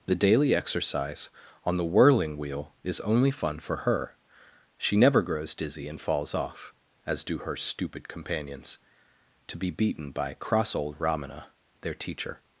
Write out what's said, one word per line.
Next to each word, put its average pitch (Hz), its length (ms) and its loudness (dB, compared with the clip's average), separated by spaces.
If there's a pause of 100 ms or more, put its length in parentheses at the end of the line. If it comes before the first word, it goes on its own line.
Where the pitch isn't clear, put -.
The 92 80 4
daily 107 400 6
exercise 73 720 -2 (340)
on 90 140 0
the 87 80 0
whirling 92 500 6
wheel 71 360 -6 (120)
is 90 180 -2
only 120 280 4
fun 76 300 -4
for - 180 -4
her. 82 380 -2 (600)
She - 200 -2
never 123 240 8
grows 78 320 -2
dizzy 76 340 -6
and 73 140 -10
falls 76 320 -2
off - 400 -6 (320)
as 80 180 -4
do 80 160 -4
her 76 160 -6
stupid - 520 -6
companions, 73 680 -8 (720)
to - 100 -8
be 87 140 -2
beaten 80 400 -2
by 69 220 -4
cross - 420 0
old 73 240 -2
Ramana, 73 460 -2 (360)
their 80 140 -6
teacher. - 460 -8 (180)